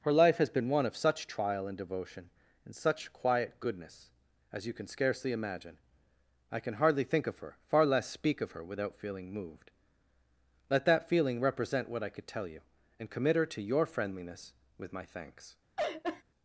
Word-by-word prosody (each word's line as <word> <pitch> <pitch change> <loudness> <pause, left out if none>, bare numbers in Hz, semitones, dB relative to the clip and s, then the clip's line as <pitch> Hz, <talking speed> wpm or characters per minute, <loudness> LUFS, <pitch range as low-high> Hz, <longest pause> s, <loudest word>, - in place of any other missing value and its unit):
Her 150 - +3
life 165 +1 +9
has 155 -3 +4
been 125 -3 0
one 140 -1 +3
of - - -7
such 155 0 +2
trial 100 -1 -2
and 100 -1 -8
devotion, 95 -1 -8 0.3
and - - -15
such 155 -1 -1
quiet 125 -1 +1
goodness, 85 - -7 0.4
as - - -8
you 120 - -4
can 105 -3 -11
scarcely 130 +1 0
imagine. 105 -6 -6 0.7
I - - -3
can - - -6
hardly 155 -3 +5
think 150 +4 +1
of - - -3
her, - - -13
far 155 +1 +7
less 130 -5 +2
speak 150 -1 -1
of - - -3
her, 80 - -11
without 100 +3 -5
feeling 95 -3 -9
moved. 95 -6 -10 1.0
Let 135 -1 +4
that 165 -1 +6
feeling 155 -8 +3
represent 135 -1 0
what 115 -1 -4
I 100 - -3
could - - -14
tell - - -6
you, 80 -2 -15 0.4
and 110 -1 -11
commit 145 +7 +3
her 165 -1 +4
to 135 -9 -8
your 135 +11 +2
friendliness 90 - -6 0.3
with - - -11
my - - -9
thanks. 70 - -14
120 Hz, 185 wpm, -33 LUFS, 100-150 Hz, 1.0 s, life